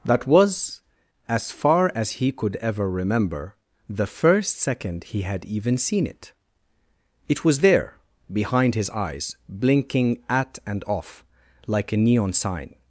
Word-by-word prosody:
That 120 0 +2
was, 190 +7 +4 0.5
as 115 0 -2
far 175 +5 +3
as 110 -2 -3
he 130 +1 0
could 105 -6 -4
ever 105 -3 -2
remember, 95 -2 -2 0.3
the 105 -1 -2
first 180 - +3
second 100 -10 -4
he 105 - -5
had 95 -1 -6
even 110 +4 -1
seen 180 - 0
it. - - -18 0.9
It 145 +2 -1
was 150 -4 +4
there, 195 +3 +4 0.3
behind 120 +4 +1
his 105 -3 -1
eyes, 95 -10 -6
blinking 125 +2 +1
at 130 +1 -1
and 100 -2 -6
off, - - -6 0.4
like 105 -1 -2
a 110 - 0
neon 110 -3 +3
sign. 90 -6 -3
115 Hz, 145 wpm, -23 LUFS, 100-135 Hz, 0.9 s, was